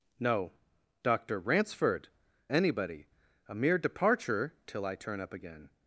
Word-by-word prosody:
No, 115 -8 +1 0.5
Doctor - - +1
Ransford! - - +2 0.4
anybody! 140 - +1 0.4
A 100 - -10
mere 155 +11 +4
departure 195 - +2
till 100 -2 -6
I 95 - -2
turn 100 +1 -7
up 95 +1 -9
again." 80 -6 -14
105 Hz, 125 wpm, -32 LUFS, 95-155 Hz, 0.5 s, mere